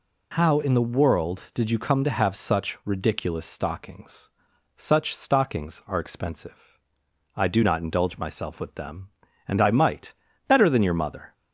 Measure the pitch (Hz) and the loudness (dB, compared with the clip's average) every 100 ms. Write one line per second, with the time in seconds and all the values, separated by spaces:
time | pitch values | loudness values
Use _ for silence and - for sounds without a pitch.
0 | _ _ _ - 170 147 143 123 120 123 | _ _ _ 0 2 2 2 2 2 4
1 | 143 95 82 95 - - 110 113 - 135 | 4 4 0 -4 -6 -2 0 0 0 0
2 | 139 110 104 101 - 101 - - - 98 | 0 0 0 0 -2 -2 -2 -10 -6 -2
3 | 113 104 90 82 - - 87 85 - 92 | 0 -2 -4 -4 -8 -6 -4 -4 -12 -20
4 | - - - _ _ _ _ _ - 156 | -20 -20 -20 _ _ _ _ _ 0 0
5 | - - - 135 135 80 76 - - 92 | 0 -10 0 0 2 -4 -8 -14 -4 -4
6 | - - 87 - - _ _ _ _ _ | -4 -8 -8 -8 -14 _ _ _ _ _
7 | _ _ _ - 95 104 107 82 85 87 | _ _ _ -2 0 4 2 0 -2 0
8 | 90 - 80 - 80 - 80 - 71 80 | 0 -2 -8 -8 -10 -8 -10 -10 -12 -12
9 | 95 _ _ _ - 101 104 117 147 73 | -18 _ _ _ -4 2 4 4 2 0
10 | - _ _ _ _ 269 190 127 95 85 | -14 _ _ _ _ 4 6 4 2 2
11 | 76 - - _ _ | -2 -6 -18 _ _